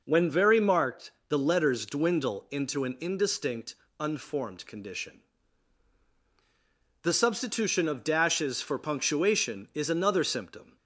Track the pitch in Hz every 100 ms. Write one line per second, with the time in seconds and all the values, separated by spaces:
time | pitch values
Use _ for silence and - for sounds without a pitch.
0 | - 160 175 147 208 226 208 175 135 -
1 | - _ _ 147 139 180 151 120 - 143
2 | 165 175 131 98 - 143 135 143 127 127
3 | 170 190 196 - 139 117 - - _ _
4 | 151 151 - 147 113 90 - 107 98 90
5 | - - _ _ _ _ _ _ _ _
6 | _ _ _ _ _ _ _ _ _ _
7 | 170 165 240 220 233 - 208 - 160 135
8 | 127 156 165 - 147 123 - 139 156 147
9 | - 147 196 214 - 101 - 151 151 165
10 | 196 185 147 123 92 - - _